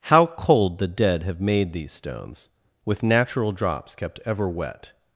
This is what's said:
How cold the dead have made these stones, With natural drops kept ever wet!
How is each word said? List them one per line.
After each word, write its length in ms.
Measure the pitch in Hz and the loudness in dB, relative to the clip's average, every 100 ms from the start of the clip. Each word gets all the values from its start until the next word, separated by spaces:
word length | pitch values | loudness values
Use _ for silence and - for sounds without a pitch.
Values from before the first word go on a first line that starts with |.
How 200 | - 156 | 6 6
cold 540 | 170 - - 135 98 87 | 6 0 4 4 4 0
the 80 | 92 | -4
dead 360 | 90 104 87 | 2 2 2
have 160 | 87 85 | -2 -4
made 340 | 98 104 92 | 0 0 0
these 180 | 85 73 | -4 -10
stones, 580 | - - 58 50 - - _ _ _ | -12 -12 -10 -12 -18 -20 _ _ _
With 200 | - 101 | -4 -2
natural 480 | 113 117 123 131 107 | 2 2 2 -2 -4
drops 440 | 98 95 76 - | -2 -2 -4 -8
kept 240 | - 85 - | -10 -10 -8
ever 240 | 113 104 98 | -6 -4 -2
wet! 420 | 85 69 58 - _ _ | -4 -8 -10 -20 _ _